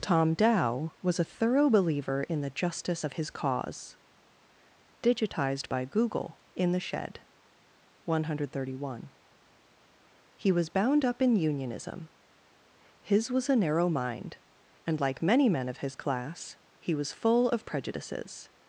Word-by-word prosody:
Tom 165 -3 +4
Dow 160 - +2
was 180 -1 +1
a - - +5
thorough 255 - +3
believer 145 - +2
in 155 0 -2
the 140 - -3
justice 170 +2 -2
of 145 -3 -3
his 155 +3 -4
cause. - - -4 1.0
Digitized 200 - +1
by 130 -1 -2
Google 210 - -1 0.2
IN 180 -1 +2
THE 180 - +1
SHED. - - -6 0.9
One 160 -2 +1
hundred 150 -3 -3
thirty 135 0 -5
one 115 - -11 1.3
He 190 -2 +3
was 170 -2 +1
bound 265 +9 +3
up 245 +1 0
in 250 -3 +6
unionism 155 - -3 0.9
His 215 +4 +2
was 260 +2 0
a 265 - +6
narrow 170 -2 +3
mind, 125 -6 -3 0.5
and 155 -3 -1
like 135 +1 -1
many 240 +9 +5
men 130 -8 0
of 125 - -6
his 135 -1 -5
class, 135 +4 -5 0.2
he 165 - -1
was 145 0 -3
full 235 +2 +3
of 235 -2 -1
prejudices. - - -7
165 Hz, 145 wpm, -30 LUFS, 140-215 Hz, 1.3 s, in